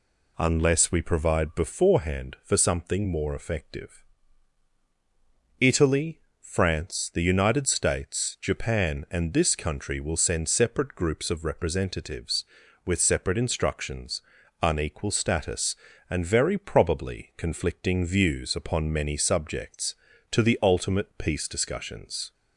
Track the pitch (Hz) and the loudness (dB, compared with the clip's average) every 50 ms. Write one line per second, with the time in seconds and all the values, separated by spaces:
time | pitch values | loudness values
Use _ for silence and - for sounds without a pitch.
0 | _ _ _ _ _ _ _ - 85 82 82 80 80 82 82 - - - - 85 | _ _ _ _ _ _ _ -2 0 2 2 4 4 4 4 4 2 2 2 -2
1 | 76 - 90 80 80 82 80 80 80 78 - - 82 - - - 180 196 190 139 | 0 0 -2 2 2 2 2 2 0 -2 -2 -4 -4 -4 0 2 4 4 4 4
2 | 78 80 71 67 64 65 - _ _ - 104 95 - 107 87 85 - - 90 95 | 2 -2 -6 -6 -8 -10 -14 _ _ 0 2 2 2 2 0 -2 -2 -4 -2 -2
3 | 104 98 85 78 76 73 73 71 - - 82 76 - _ - - - - - - | -2 -2 -2 -2 -2 -4 -4 -6 -6 -6 -8 -8 -8 _ -12 -12 -12 -14 -18 -20
4 | _ _ _ _ _ _ _ _ _ _ _ _ _ _ _ _ _ _ _ _ | _ _ _ _ _ _ _ _ _ _ _ _ _ _ _ _ _ _ _ _
5 | _ _ _ _ _ _ _ _ _ _ _ _ 123 131 - - 151 135 135 139 | _ _ _ _ _ _ _ _ _ _ _ _ 4 4 8 6 6 6 6 0
6 | 151 165 160 _ _ _ _ _ _ - - - 95 85 80 78 85 - - - | -2 -4 -8 _ _ _ _ _ _ -6 2 4 4 4 4 2 -2 -4 -6 -8
7 | - - _ 85 85 90 92 95 95 107 120 143 139 - - - - 85 69 67 | -8 -4 _ 2 2 4 4 4 4 4 2 2 0 -2 -2 0 0 0 0 0
8 | 69 _ - - - - - _ - - 92 - - 113 113 107 95 80 71 71 | -6 _ -8 -6 -6 -6 -8 _ -2 -2 -2 -2 0 -2 0 2 0 0 -2 -4
9 | 76 _ - 87 85 80 78 151 175 - - - - 82 73 69 - - 71 69 | -6 _ -2 -2 -2 0 2 2 2 2 0 -2 -4 -4 -4 -4 -6 -6 -6 -6
10 | 69 78 82 - - - 87 82 80 - - - 120 110 _ - 143 135 - - | -4 -4 -2 -2 0 0 0 -2 -2 -2 2 2 2 2 _ -4 -4 -4 -4 -2
11 | 92 80 76 _ - - 90 78 80 78 73 - - 82 80 92 98 92 - 82 | -2 -2 -2 _ -4 -6 -6 -4 -4 -6 -4 -4 -6 -2 -2 -2 -2 -2 -4 -10
12 | - - 76 58 58 - - - - _ - - - - _ _ _ 95 87 - | -10 -10 -10 -10 -8 -6 -6 -6 -6 _ -20 -20 -20 -20 _ _ _ -4 -2 0
13 | - - 87 78 _ 98 92 110 127 120 - - - 71 - - - - 67 64 | 2 0 0 0 _ -2 0 0 0 -2 -2 -2 -2 -2 -2 -4 -10 -10 -10 -10
14 | 62 - - - _ _ _ - _ _ _ _ - 82 78 76 78 76 _ - | -10 -10 -12 -12 _ _ _ -20 _ _ _ _ 0 0 0 0 -2 -4 _ -6
15 | - 104 - - - - 95 78 - - 57 - - - - _ - - - - | -6 -4 -4 -2 0 0 -2 -2 -2 -6 -6 -4 -4 -6 -6 _ -14 -20 -20 -20
16 | _ _ 87 90 85 82 104 117 135 175 208 190 _ - - 131 101 82 80 69 | _ _ -4 -4 0 2 2 2 4 2 0 -2 _ 2 4 4 4 4 0 -2
17 | 67 62 60 55 - _ _ - - 82 78 - - 87 - _ - 95 90 92 | -4 -10 -10 -12 -14 _ _ -6 -4 -4 -4 -2 -2 -2 -2 _ -2 0 0 0
18 | 90 82 92 101 95 85 69 64 64 - - - - - 85 80 78 78 78 78 | 0 2 2 4 4 4 2 -2 -6 -8 -8 -8 -4 -2 -2 0 0 0 0 -2
19 | 73 73 73 73 - - 98 85 78 - - 62 - - _ - - - - _ | -2 -2 -2 -2 0 0 0 -2 -2 -4 -8 -8 -8 -10 _ -8 -8 -8 -8 _
20 | _ _ _ _ _ _ - - 110 113 120 - - 98 90 90 - - 95 98 | _ _ _ _ _ _ 0 2 4 4 4 4 6 4 4 4 2 0 -2 -2
21 | - _ _ _ - - 76 71 - - - - - - 64 60 - - - 53 | -2 _ _ _ -2 -2 -2 -2 -6 -8 -6 -6 -6 -6 -6 -10 -10 -12 -14 -14
22 | 50 - - - - - _ _ _ _ _ | -14 -12 -12 -12 -12 -12 _ _ _ _ _